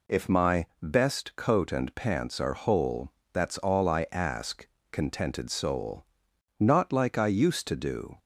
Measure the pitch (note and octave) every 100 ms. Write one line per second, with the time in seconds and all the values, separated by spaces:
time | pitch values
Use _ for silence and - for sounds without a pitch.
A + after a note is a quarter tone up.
0 | - F#2+ - F#2 F2+ F2+ E2 _ D#2+ B2
1 | C3+ - - - - G#2+ D#2 C2+ C2 -
2 | A#2+ D2+ A#1+ - C2 C2+ - F#2+ C2 A#1+
3 | C2+ _ _ F#2 F2 - F#2+ F#2+ F#2 D#2+
4 | D#2+ F2+ E2+ A#1+ - - - _ _ -
5 | D2 - D#2 - A#1+ - D2+ C2+ G#1+ G1+
6 | _ _ _ _ _ _ G#2+ D#3+ - C3
7 | B2+ - G#2+ G2+ E3+ - - C#2 C#2+ A#1+
8 | - -